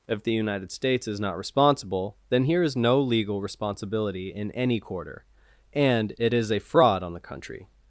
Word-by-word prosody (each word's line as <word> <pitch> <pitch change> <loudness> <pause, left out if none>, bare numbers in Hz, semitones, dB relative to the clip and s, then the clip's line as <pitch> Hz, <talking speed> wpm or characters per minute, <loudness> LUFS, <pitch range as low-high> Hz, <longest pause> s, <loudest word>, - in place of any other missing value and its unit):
If 110 -2 -4
the 115 - 0
United 100 -4 -3
States 130 -2 -1
is 105 -2 -5
not 100 -2 -4
responsible, 100 -4 +1
then 125 +1 +3
here 170 +6 +2
is 150 -5 0
no 120 +2 +4
legal 110 -6 0
responsibility 100 -1 -5
in 105 0 -7
any 125 -2 0
quarter, - - -11 0.5
and 125 -7 +2
it 115 0 +1
is 115 -2 +1
a 105 - +2
fraud 95 -2 +4
on 85 -1 -8
the 85 - -11
country. - - -14
110 Hz, 180 wpm, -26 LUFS, 100-125 Hz, 0.5 s, no